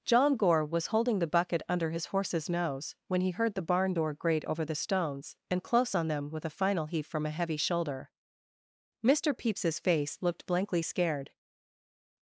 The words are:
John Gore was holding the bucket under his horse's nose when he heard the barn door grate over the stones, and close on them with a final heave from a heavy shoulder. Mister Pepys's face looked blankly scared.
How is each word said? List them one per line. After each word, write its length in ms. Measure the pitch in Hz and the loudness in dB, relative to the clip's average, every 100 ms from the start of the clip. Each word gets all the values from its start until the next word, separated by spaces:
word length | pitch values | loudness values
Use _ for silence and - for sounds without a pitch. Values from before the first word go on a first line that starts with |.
John 320 | - 233 285 | 4 4 4
Gore 300 | 254 185 160 | 4 4 4
was 220 | 151 170 - | 2 -2 0
holding 320 | 220 240 208 | 0 2 0
the 80 | 165 | 2
bucket 340 | 170 180 165 - | 2 2 -4 0
under 220 | 180 165 | 0 0
his 160 | 165 - | -2 -2
horse's 420 | 190 196 170 156 | -2 0 -4 -2
nose 460 | 170 170 135 - - _ | -2 -2 -4 -8 -16 _
when 140 | 185 | 0
he 100 | 185 | 0
heard 220 | 180 226 | 0 -2
the 80 | 214 | -2
barn 320 | 160 180 190 | 0 0 2
door 220 | 170 156 | 0 -2
grate 320 | 151 170 160 | 0 0 0
over 200 | - 156 | 0 -2
the 120 | 156 151 | -2 -4
stones, 580 | - 190 160 139 - - _ | -2 0 0 -4 -10 -20 _
and 120 | 180 | -4
close 340 | - 240 254 180 | 2 0 2 0
on 120 | 160 | 0
them 220 | 147 143 | -2 -2
with 160 | 156 156 | -6 -6
a 60 | |
final 340 | - 196 190 151 | -2 0 0 0
heave 220 | 160 143 | -4 -2
from 180 | 156 151 | -2 -2
a 60 | |
heavy 260 | 156 170 151 | -2 -2 -2
shoulder. 540 | - 175 156 135 139 _ _ _ _ _ _ _ _ _ | 0 0 -2 -6 -10 _ _ _ _ _ _ _ _ _
Mister 320 | 220 294 311 | 2 4 2
Pepys's 460 | 262 233 - 165 - | 0 -2 0 -2 0
face 380 | 190 160 143 - | 2 2 0 -2
looked 240 | 175 170 - | -2 -2 -2
blankly 380 | 180 196 170 | -2 0 -2
scared. 500 | 165 - 175 147 139 _ _ _ _ _ _ _ _ _ | -2 -2 0 -2 -6 _ _ _ _ _ _ _ _ _